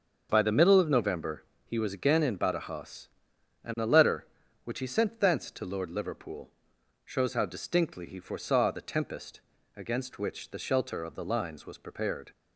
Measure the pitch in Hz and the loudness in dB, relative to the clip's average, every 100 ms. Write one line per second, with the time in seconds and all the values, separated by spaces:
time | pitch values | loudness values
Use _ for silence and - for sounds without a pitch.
0 | _ _ _ 107 104 110 180 196 160 135 | _ _ _ 4 4 6 6 6 4 2
1 | 101 90 80 76 _ _ _ 113 107 95 | 2 -2 -4 -8 _ _ _ -4 -2 -2
2 | 139 160 147 95 95 85 - 78 - - | 0 2 2 0 0 0 -6 -8 -10 -18
3 | - _ _ _ _ _ 117 113 113 151 | -20 _ _ _ _ _ -8 -4 4 6
4 | 123 78 - _ _ _ - - 127 - | 6 2 -8 _ _ _ -10 -8 -2 0
5 | 226 226 190 143 - - 92 95 90 92 | 0 2 2 2 -4 -8 -6 -4 -2 -4
6 | 90 82 - 76 67 _ _ _ _ _ | -4 -8 -10 -10 -12 _ _ _ _ _
7 | - - 127 123 98 92 - 175 170 - | -8 -2 0 0 -2 -4 0 0 0 -4
8 | 82 92 - 92 - 131 107 90 - 156 | -10 -10 -8 -8 2 4 4 0 -4 -4
9 | 151 76 - - _ _ _ - 101 120 | -2 -8 -10 -20 _ _ _ -12 -4 -4
10 | 127 - 101 - - 95 - 131 127 87 | -4 -6 -6 -6 -12 -10 0 0 0 -6
11 | 82 78 87 117 87 78 - - 85 - | -6 -6 -2 -2 -2 -8 -14 -14 -14 -4
12 | 107 78 69 _ _ | -4 -4 -10 _ _